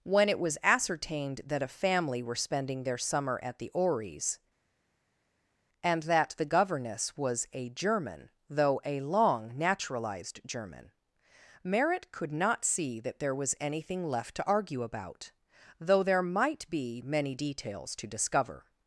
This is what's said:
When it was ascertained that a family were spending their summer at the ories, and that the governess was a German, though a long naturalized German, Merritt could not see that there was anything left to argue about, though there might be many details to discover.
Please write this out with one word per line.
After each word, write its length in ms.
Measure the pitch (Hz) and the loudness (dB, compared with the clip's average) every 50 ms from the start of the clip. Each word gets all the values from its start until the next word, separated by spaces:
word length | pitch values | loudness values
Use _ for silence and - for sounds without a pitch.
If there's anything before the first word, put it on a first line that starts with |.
| _ | _
When 260 | 180 190 202 208 208 | 4 6 6 6 6
it 100 | 196 - | 4 2
was 180 | 175 165 151 - - | 2 0 0 2 4
ascertained 760 | 180 226 254 - - 175 151 - - 160 147 143 139 135 - - | 4 4 4 2 -4 -4 -6 -4 -6 -4 -4 -4 -4 -6 -8 -4
that 160 | 139 147 143 | -2 -2 -2
a 60 | 135 | -2
family 560 | 131 - - - 190 185 180 170 143 123 123 120 | -4 -2 0 2 2 4 2 2 0 -2 -4 -4
were 120 | 117 120 | -4 -2
spending 480 | - - - 156 139 135 131 131 131 127 | -4 -2 0 0 -2 0 -2 -4 -4 -2
their 140 | 131 123 | -4 -4
summer 420 | 120 - - 165 147 139 135 123 - - | -2 -2 0 0 0 0 0 -2 -2 -4
at 160 | 127 120 - | -8 -8 -8
the 100 | - - | -10 -4
ories, 680 | - 170 185 180 151 117 110 95 76 69 - - - - _ _ _ _ _ _ _ _ _ _ _ _ _ _ _ _ _ _ _ _ _ _ _ _ _ _ _ _ - | 0 0 2 2 2 0 -2 -6 -8 -4 -4 -4 -4 -6 _ _ _ _ _ _ _ _ _ _ _ _ _ _ _ _ _ _ _ _ _ _ _ _ _ _ _ _ 0
and 200 | 175 170 165 151 | 0 0 2 2
that 300 | 160 170 160 147 - - | 4 4 4 4 2 0
the 80 | - 160 | -4 -2
governess 720 | 143 160 175 202 190 175 139 123 113 104 101 - - - | 2 4 4 4 4 0 -4 -4 -6 -4 -4 -6 -6 -4
was 280 | - 143 127 120 117 - - | -2 -2 0 0 -2 -4 -6
a 160 | - 135 123 | -6 -8 -8
German, 640 | 120 120 - 160 202 226 208 156 107 82 71 65 - _ _ _ | -8 -6 -2 0 2 2 2 0 -6 -8 -12 -16 -20 _ _ _
though 320 | _ 147 147 147 143 135 - - | _ 2 4 4 4 4 2 0
a 160 | 143 143 139 | -4 -4 -4
long 560 | 135 143 175 214 233 196 135 113 110 117 123 | -2 0 4 4 6 4 4 0 -2 -8 -4
naturalized 840 | 135 160 180 196 - - - 139 120 113 110 101 92 82 - - - - | 0 2 2 2 0 -2 -4 -4 -4 -2 -4 -4 -6 -10 -12 -14 -14 -14
German, 460 | 127 - 123 107 92 73 62 - - _ _ _ _ _ _ _ _ _ - - - - - | -8 -8 -8 -8 -8 -12 -16 -20 -20 _ _ _ _ _ _ _ _ _ -20 -20 -20 -20 -10
Merritt 500 | _ 185 190 226 277 320 359 359 - _ | _ 0 2 2 4 4 2 0 -4 _
could 200 | - - 175 143 | -6 -6 -6 -4
not 320 | 151 151 180 214 254 - - | 0 0 2 2 0 0 0
see 380 | - - - 160 131 117 110 | -2 0 0 -2 -4 -4 -4
that 180 | 110 123 - _ | -6 -6 -4 _
there 160 | 147 139 131 | -2 -2 0
was 180 | 139 139 127 - _ | 0 -2 -2 -2 _
anything 460 | 143 147 147 160 156 - 185 185 175 | -2 -2 -2 -4 -4 -6 -6 -4 -2
left 280 | 156 131 117 110 - - | -2 -2 -2 -4 -4 -6
to 100 | - - | -4 0
argue 360 | - 202 214 202 - 147 123 | 2 2 2 2 -2 -4 -4
about, 500 | 117 110 - 110 95 87 - _ - - _ _ _ _ _ - - - - | -4 -4 -6 -8 -8 -10 -12 _ -16 -18 _ _ _ _ _ -20 -20 -20 -18
though 260 | _ 165 170 196 196 185 | _ 4 4 6 6 6
there 180 | 190 190 185 | 4 4 4
might 440 | 180 175 180 196 247 294 311 - - - | 2 2 2 2 2 2 0 -4 -8 -6
be 320 | 175 156 127 120 117 123 120 | -4 -4 -2 -4 -6 -8 -4
many 320 | 131 151 151 143 139 131 | 0 0 0 0 0 -2
details 640 | 127 147 147 135 - - 113 101 90 67 - - | -4 -4 -4 -4 -6 -8 -8 -8 -8 -10 -10 -10
to 100 | - - | -10 -10
discover. 640 | 104 113 107 - - - 143 123 - 78 64 - _ _ _ _ | -8 -4 -4 -2 2 2 2 2 2 -6 -14 -16 _ _ _ _